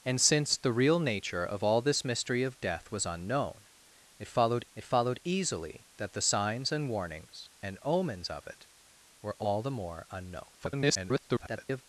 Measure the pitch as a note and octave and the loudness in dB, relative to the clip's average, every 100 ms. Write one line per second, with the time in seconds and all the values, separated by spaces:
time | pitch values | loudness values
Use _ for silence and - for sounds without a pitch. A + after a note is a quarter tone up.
0 | C3 B2+ - D3+ D3 - C3 A#2 C3+ E3+ | 0 4 6 6 4 0 2 4 4 4
1 | D3 G2+ - F2+ F2 G2+ G#2 A2+ C3 C#3+ | 2 0 -2 -4 -2 0 4 4 4 0
2 | C3+ A#2 - B2 C3 B2+ F#2+ E2 - G#2 | 0 -2 0 0 0 -2 -4 -4 -6 -4
3 | F#2 E2+ F#2 C#3 G2+ - - - - - | -2 -2 -2 -2 -2 -6 -20 -20 -20 -20
4 | - - G#2+ - A#2 A#2+ - - - B2+ | -20 -14 -2 4 4 4 -2 -14 2 2
5 | A#2+ B2 F3 F#3+ F3+ F2+ D#2+ - - - | 2 0 0 0 0 -4 -6 -12 -20 -8
6 | G#2 G#2 - A2 G#2 A#2 C3+ D3+ C#3+ G#2+ | -6 0 2 2 2 0 -2 -2 -2 -2
7 | F2 D#2 - - - - G2 G2 - F3 | -4 -8 -12 -18 -20 -10 -10 -6 0 0
8 | F#3 F#2 F2+ D2+ - - - - - - | 0 -4 -8 -8 -10 -16 -20 -20 -20 -20
9 | - - G#2+ - G#2+ G#2 B2+ C3 F2 E2 | -20 -10 -8 -2 0 0 -2 -4 -6 -8
10 | - F#2+ F#2 E2 - - F#2 C#3 C#3 A#2+ | -10 -10 -8 -12 -12 -10 -6 0 2 0
11 | F#2 B2+ - B2 - A2 - C3 | -2 -2 0 -2 -2 -8 -4 -6